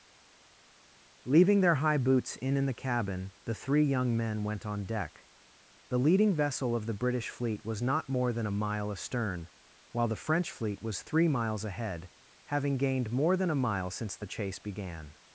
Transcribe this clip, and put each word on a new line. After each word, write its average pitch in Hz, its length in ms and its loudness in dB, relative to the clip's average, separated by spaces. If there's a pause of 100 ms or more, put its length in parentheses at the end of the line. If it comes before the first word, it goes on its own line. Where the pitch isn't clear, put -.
(1200)
Leaving 180 360 6
their 175 140 6
high 151 240 2
boots 127 380 2
in 135 200 0
in 139 80 2
the 135 80 0
cabin, 98 580 -2 (140)
the 117 80 -4
three 147 320 2
young 127 320 2
men 110 260 -2
went 104 220 -4
on 104 220 -4
deck. 101 400 -6 (640)
The 127 80 0
leading 190 340 4
vessel 143 420 0
of 107 120 -2
the 110 80 -2
British 123 340 -2
fleet 113 340 -2
was 110 200 -4
not 135 260 0
more 127 240 0
than 110 140 -2
a 101 120 -2
mile 104 320 -2
astern, 98 600 -4 (400)
while 117 180 0
the 107 80 0
French 170 340 -2
fleet 104 300 -4
was 107 220 -6
three 165 260 2
miles 113 340 0
ahead, 92 460 -6 (360)
having 139 340 0
gained 131 320 0
more 156 260 2
than 175 140 0
a 143 100 2
mile 98 300 0
since - 260 -8
the 104 100 -10
chase 98 320 -6
began. 87 600 -8 (160)